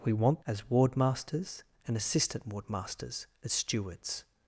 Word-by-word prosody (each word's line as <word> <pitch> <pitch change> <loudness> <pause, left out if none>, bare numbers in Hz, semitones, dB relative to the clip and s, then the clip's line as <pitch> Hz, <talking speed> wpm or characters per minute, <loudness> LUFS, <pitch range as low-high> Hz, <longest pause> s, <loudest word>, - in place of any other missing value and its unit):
We 115 - +3
want 130 +9 +3
as 110 -1 -4
Ward 130 +1 +6
Masters 130 +7 0 0.2
and 115 - -1
Assistant 130 +5 +1
Ward 100 0 -8
Masters 90 - -6 0.2
as - - -1
Stewards. 95 -7 -1
115 Hz, 145 wpm, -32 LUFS, 105-130 Hz, 0.2 s, Ward